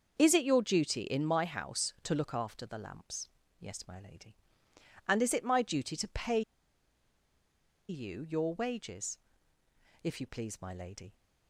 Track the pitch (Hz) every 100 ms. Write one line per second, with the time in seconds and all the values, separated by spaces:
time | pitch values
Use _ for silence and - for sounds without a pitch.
0 | _ - 311 339 262 262 214 185 147 -
1 | - 135 156 160 170 147 73 - - -
2 | - 151 147 123 113 - 120 110 98 92
3 | - - - _ _ _ 101 - - 92
4 | 101 87 104 - _ _ _ - - -
5 | - 202 240 - 240 254 240 156 - 156
6 | 208 - - 226 220 _ _ _ _ _
7 | _ _ _ _ _ _ _ _ - 160
8 | 107 92 160 156 160 170 240 240 - 92
9 | - - _ _ _ _ _ _ _ _
10 | 170 - 131 - 113 - 92 90 90 101
11 | 95 _ _ _